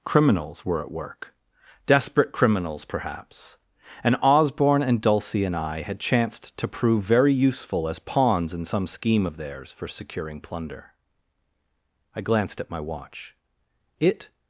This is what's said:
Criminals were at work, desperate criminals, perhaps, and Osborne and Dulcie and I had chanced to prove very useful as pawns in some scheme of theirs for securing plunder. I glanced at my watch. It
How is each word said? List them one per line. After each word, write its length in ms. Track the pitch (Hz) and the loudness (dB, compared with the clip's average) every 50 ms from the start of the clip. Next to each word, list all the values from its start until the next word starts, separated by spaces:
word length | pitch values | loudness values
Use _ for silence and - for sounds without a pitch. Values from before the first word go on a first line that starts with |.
| _ | _
Criminals 600 | - - 151 151 139 104 85 76 78 78 - - | 2 4 4 6 6 4 2 -2 -6 -12 -8 -4
were 160 | 92 85 78 | -4 -2 -2
at 100 | 76 - | -4 -6
work, 420 | - 80 73 69 - _ - - _ _ _ _ _ _ _ - - _ _ | -8 -8 -8 -10 -12 _ -20 -20 _ _ _ _ _ _ _ -20 -20 _ _
desperate 460 | - 139 139 - - _ 151 135 - | 2 2 2 2 0 _ 0 0 0
criminals, 540 | - - 127 110 107 95 87 82 78 76 - | 2 2 4 4 4 2 0 -4 -8 -10 -8
perhaps, 720 | - - - - 80 71 - - _ - - - - - _ _ _ _ _ _ - - - - | -8 -8 -6 -6 -8 -10 -10 -14 _ -14 -14 -14 -14 -16 _ _ _ _ _ _ -20 -20 0 2
and 100 | 120 123 - | 2 2 4
Osborne 600 | - 147 143 151 160 143 - - 143 143 143 143 | 4 6 6 6 4 2 2 2 2 4 4 4
and 180 | 143 127 120 110 | 4 2 0 4
Dulcie 420 | - 113 107 104 - - - 104 | 4 4 2 4 0 -2 0 0
and 140 | 98 90 87 | 0 0 0
I 260 | 82 78 78 78 80 | -2 -4 -4 -6 -6
had 160 | 78 - 98 - | -6 -6 -8 -6
chanced 580 | - - 135 120 117 113 - - - - _ | -2 0 2 2 2 0 -4 -10 -12 -14 _
to 120 | - - 104 | -8 -8 -8
prove 340 | - - - 117 113 110 | -4 0 2 2 2 2
very 300 | 95 92 117 120 139 143 | 2 4 4 6 6 4
useful 560 | 139 131 135 135 127 - - - 98 87 80 80 | 4 4 2 2 2 0 -6 -4 -4 -2 -2 -2
as 100 | 82 - | -6 -6
pawns 540 | _ - - 143 131 120 104 87 85 78 | _ -2 0 2 4 4 2 2 0 -2
in 120 | 87 85 85 | -4 -6 -6
some 220 | - - 104 92 | -4 -2 -2 -2
scheme 400 | - - - - 113 110 107 95 | -4 -6 -4 0 2 2 2 2
of 140 | 87 78 78 | 0 -4 -6
theirs 340 | 78 71 71 67 65 - | -10 -10 -10 -12 -14 -16
for 160 | - - 87 82 | -12 -12 -10 -10
securing 540 | - - - - - 92 80 78 76 73 | -10 -12 -12 -8 -8 -8 -8 -8 -10 -12
plunder. 500 | - - 90 82 80 76 67 65 - - _ _ _ _ _ _ _ _ _ _ _ _ _ _ _ _ _ _ _ _ _ _ _ _ _ | -12 -10 -8 -8 -6 -8 -10 -14 -16 -20 _ _ _ _ _ _ _ _ _ _ _ _ _ _ _ _ _ _ _ _ _ _ _ _ _
I 60 | - | -8
glanced 400 | 95 110 113 110 101 92 - - | -2 0 0 0 0 -2 -4 -8
at 100 | - _ | -8 _
my 100 | 90 85 | -6 -8
watch. 540 | 76 78 80 71 65 - - - - - _ _ _ _ _ _ _ _ _ _ _ _ _ _ | -6 -6 -8 -10 -10 -16 -18 -18 -18 -18 _ _ _ _ _ _ _ _ _ _ _ _ _ _
It 300 | 160 180 - - - - _ _ _ | 0 0 0 -2 -12 -20 _ _ _